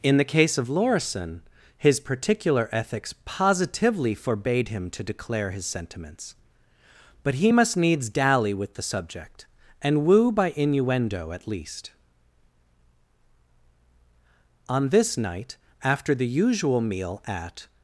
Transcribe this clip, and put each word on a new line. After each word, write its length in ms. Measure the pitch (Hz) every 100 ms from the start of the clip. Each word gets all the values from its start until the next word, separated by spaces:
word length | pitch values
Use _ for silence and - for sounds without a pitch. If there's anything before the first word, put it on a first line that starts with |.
In 140 | 139 139
the 80 |
case 320 | 143 160 160 -
of 100 | 120
Lorison, 720 | 151 247 208 - 98 85 87 - _ _ _
his 220 | 147 135
particular 680 | - 131 - 220 170 131 113
ethics 420 | 113 110 110 - -
positively 920 | - - 196 185 180 - 226 202 120
forbade 540 | 101 - 107 123 123 120
him 200 | 110 90
to 120 | -
declare 480 | 110 107 - 113 98
his 140 | 95
sentiments, 680 | 90 95 85 - 78 80 - - _ _ _ _ _ - - _
but 120 | 143
he 160 | 131 208
must 260 | 240 233
needs 340 | 180 170 160 117
dally 440 | 143 135 135 107
with 220 | 98 101
the 60 | -
subject, 640 | - 101 85 85 80 - - _ - -
and 240 | 143 147
woo 260 | 151 208 240
by 200 | 214 185
innuendo 840 | 147 147 139 127 127 113 95 80
at 160 | 87 -
least. 420 | 98 76 - - _ _ _ _ _ _ _ _ _ _ _ _ _ _ _ _ _ _ _ _ _ _ _ _ _ _ _ -
On 200 | 131 139
this 280 | 202 233 -
night, 400 | 101 87 113 - _ _
after 320 | 131 143 -
the 120 | 131 123
usual 520 | 131 233 220 151 123
meal 420 | 113 92 90 98 -
at 420 | 95 85 - - _